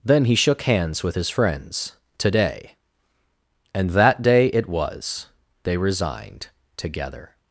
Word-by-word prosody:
Then 140 0 +4
he 120 0 +3
shook 145 +5 +3
hands 90 -11 0
with 90 -1 -3
his 90 -1 -2
friends. - - -2 0.2
"Today!" - - 0 1.0
And 95 -2 -2
that 105 +5 +5
day 125 +1 +6
it 115 -4 0
was. 85 -2 -5 0.4
They 90 -1 -2
resigned, 95 +1 -4 0.3
together. - - -9
100 Hz, 130 wpm, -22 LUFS, 90-120 Hz, 1.0 s, day